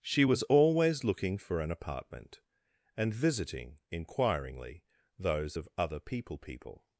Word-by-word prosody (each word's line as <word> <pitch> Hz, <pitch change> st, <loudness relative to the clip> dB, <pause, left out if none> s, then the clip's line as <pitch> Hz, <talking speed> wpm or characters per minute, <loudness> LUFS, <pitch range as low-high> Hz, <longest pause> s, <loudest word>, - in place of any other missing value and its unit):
She 140 Hz, -1 st, +4 dB
was 130 Hz, -2 st, +4 dB
always 160 Hz, -1 st, +5 dB
looking 100 Hz, -2 st, -1 dB
for 90 Hz, -4 st, -4 dB
an 80 Hz, +1 st, -4 dB
apartment, 85 Hz, -, -10 dB, 0.6 s
and 110 Hz, 0 st, 0 dB
visiting, 105 Hz, -, -2 dB
inquiringly, 70 Hz, -5 st, -3 dB, 0.3 s
those 75 Hz, -1 st, -2 dB
of -, -, -7 dB
other 80 Hz, -4 st, -2 dB
people 120 Hz, -1 st, -8 dB
people. 60 Hz, -, -15 dB
95 Hz, 130 wpm, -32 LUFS, -, 0.6 s, always